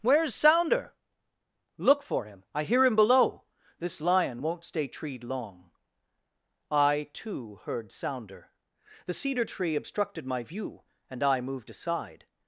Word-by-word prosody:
"Where's 285 +4 +4
Sounder? 335 +10 +5 0.8
Look 285 +1 +4
for 125 - -3
him. 100 -3 -18
I 150 - -1
hear 250 +10 +4
him 250 -4 +3
below. 245 +4 +4 0.3
This 170 -2 -1
lion 170 -7 +1
won't 165 +3 -4
stay 155 -3 -3
treed 130 -2 -8
long." 105 -9 -8 1.0
I, 145 0 +2
too, 120 - -7
heard 110 -4 -6
Sounder. 105 -9 -5 0.6
The 180 - -2
cedar 265 +3 +4
tree 180 -7 -2
obstructed 200 0 -3
my 130 -2 -3
view, 190 - -9 0.3
and 130 -2 -10
I 135 -2 +2
moved 130 -3 -7
aside. 170 -1 -4
150 Hz, 140 wpm, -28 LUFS, -, 1.0 s, Sounder